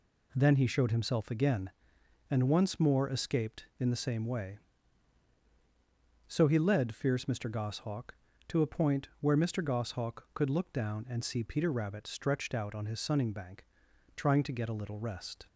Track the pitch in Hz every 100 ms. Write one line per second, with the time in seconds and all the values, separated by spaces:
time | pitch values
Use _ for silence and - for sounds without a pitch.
0 | _ _ _ 127 143 139 123 - 123 117
1 | - 117 - 113 143 110 95 _ _ _
2 | _ _ _ 131 127 160 190 - 147 135
3 | 135 131 - 131 110 - - _ 123 120
4 | - 113 113 123 95 104 _ _ _ _
5 | _ _ _ _ _ _ _ _ _ _
6 | _ _ _ - 151 156 165 190 117 -
7 | 139 127 - 120 117 110 104 - 113 104
8 | - - _ _ - 165 151 - 151 139
9 | - _ 147 147 170 - 147 123 117 -
10 | 117 - _ - 143 151 - - 107 107
11 | 120 117 - 120 113 151 170 123 104 104
12 | - - 143 139 - 123 104 107 104 110
13 | - 147 117 98 90 - _ _ _ _
14 | _ - 147 139 139 120 113 107 101 104
15 | 113 90 - - -